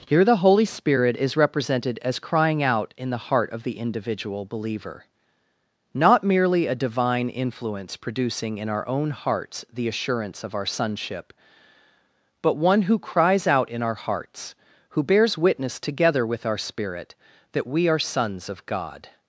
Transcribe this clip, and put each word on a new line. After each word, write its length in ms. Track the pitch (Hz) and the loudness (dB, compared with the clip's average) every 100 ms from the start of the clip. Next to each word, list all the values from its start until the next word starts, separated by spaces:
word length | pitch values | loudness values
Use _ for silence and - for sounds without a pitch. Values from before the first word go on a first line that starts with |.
Here 200 | - 151 | 2 4
the 120 | 196 220 | 6 6
Holy 280 | 185 196 | 6 6
Spirit 500 | 220 - - 135 123 | 2 -2 0 2 2
is 220 | 117 135 151 | 2 0 2
represented 600 | 147 151 135 127 127 117 | 2 2 0 0 0 -2
as 180 | 127 123 | -4 -4
crying 420 | - 165 160 156 | 0 2 2 2
out 320 | 135 113 101 - | 2 0 -2 -8
in 140 | 127 | -6
the 140 | 120 | -6
heart 260 | - 131 104 | 0 0 0
of 100 | 113 | -4
the 140 | 123 107 | -6 -4
individual 640 | 117 110 117 104 107 101 | -4 -4 -6 -6 -6 -8
believer. 640 | 101 113 110 107 92 - _ _ _ _ _ _ _ _ _ | -8 -6 -4 -6 -8 -14 _ _ _ _ _ _ _ _ _
Not 300 | 131 170 240 | 2 4 6
merely 440 | 196 185 185 180 165 | 4 2 4 2 0
a 80 | |
Divine 540 | 123 131 117 123 123 123 | -2 -2 0 0 0 -2
influence 680 | - 127 - 117 101 92 | -2 -4 -4 -6 -6 -8
producing 640 | - - 113 123 - 113 107 | -10 -8 -2 -2 -2 -6 -4
in 100 | 107 | -4
our 200 | 107 - | -4 -2
own 240 | 135 151 | -2 -2
hearts 540 | 135 143 101 - - - | -4 -2 -2 -4 -14 -12
the 160 | 113 113 | -4 -4
assurance 560 | - - 120 104 - | -4 -4 -2 -4 -8
of 100 | 104 | -8
our 120 | 104 98 | -6 -6
sonship 680 | - 110 104 - 90 - _ _ _ _ _ _ _ _ _ _ _ | -2 -2 -2 -6 -10 -12 _ _ _ _ _ _ _ _ _ _ _
but 140 | 165 127 | 0 2
one 280 | 170 202 | 2 4
who 140 | 180 220 | 4 0
cries 480 | - 175 170 196 175 | 2 2 4 4 4
out 240 | 135 120 | 2 2
in 120 | 117 | -2
our 140 | 117 110 | -4 -4
hearts, 600 | - 95 - - - - _ _ _ | -4 -4 -6 -16 -16 -18 _ _ _
who 120 | - | -4
bears 340 | 135 196 226 165 | 2 4 4 2
witness 400 | 175 - 131 - | 2 2 -4 -4
together 480 | - 139 165 143 113 | -8 2 2 4 0
with 200 | 117 117 | -2 -2
our 120 | 107 | -4
spirit 560 | - - 101 87 - - _ _ _ | -4 -6 -6 -6 -12 -20 _ _ _
that 160 | 147 120 | -6 -2
we 180 | 156 175 | 0 2
are 140 | 160 | 2
sons 480 | - 139 113 92 - | 0 -2 -2 -4 -10
of 180 | 95 - | -12 -6
God. 440 | 101 82 71 - _ | -6 -6 -12 -20 _